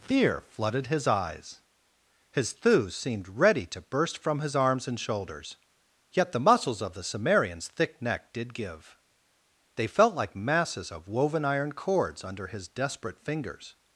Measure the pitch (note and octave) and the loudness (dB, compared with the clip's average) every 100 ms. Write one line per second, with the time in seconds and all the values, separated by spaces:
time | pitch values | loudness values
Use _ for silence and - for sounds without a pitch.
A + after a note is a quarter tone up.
0 | - C4+ F3+ D2+ - - G#2+ B2 B2+ D#3 | 2 4 4 2 -8 -2 0 0 0 0
1 | C3+ G#2 E2+ D#2 - - _ _ _ _ | 4 2 0 -8 -14 -20 _ _ _ _
2 | _ _ _ - A#2+ - A#3 G3 G2 - | _ _ _ -2 -2 2 4 4 4 -6
3 | C#3 A2 F2+ G#2 G3 E3 F2 - - C3+ | -4 -4 -6 4 4 4 -2 -12 -4 -2
4 | E3 - D#3+ D3 D3+ C#3 C3 C3 C3 A#2 | -2 -2 -2 -2 0 2 2 2 -2 -6
5 | - G#2 F2+ D2+ - - _ _ _ _ | -4 -4 -4 -10 -14 -18 _ _ _ _
6 | _ - F3 A#2+ D#3 A#3+ - G#2+ G2+ F2 | _ -2 0 2 4 4 2 -4 -6 -6
7 | F2 G#2 B2+ G3+ G#2+ E2+ - - D#3+ - | -8 -4 2 2 2 -6 -12 -2 -2 -2
8 | A#2+ G2+ _ A#2 A#2+ A#2 G2+ D#2+ - - | -4 -4 _ -10 -8 -8 -8 -10 -18 -20
9 | _ _ _ _ _ _ _ - A2 - | _ _ _ _ _ _ _ -4 0 6
10 | A3+ E3 G#2 G2 A2+ D#3+ E3 - F2+ E2+ | 6 4 -4 -4 0 2 0 -4 -10 -12
11 | F2 A#2 D3 D#3+ C#3+ C#3 D3 - - F#3+ | -6 0 0 0 0 -2 -4 -6 0 0
12 | F#2 - F#2+ F#2+ F#2+ G#2+ F2 - C#3 - | 0 -4 -12 -10 -8 -10 -10 -4 -4 -4
13 | A2+ - - D#3 A#2+ - - _ _ | -10 -8 -6 -6 -6 -10 -16 _ _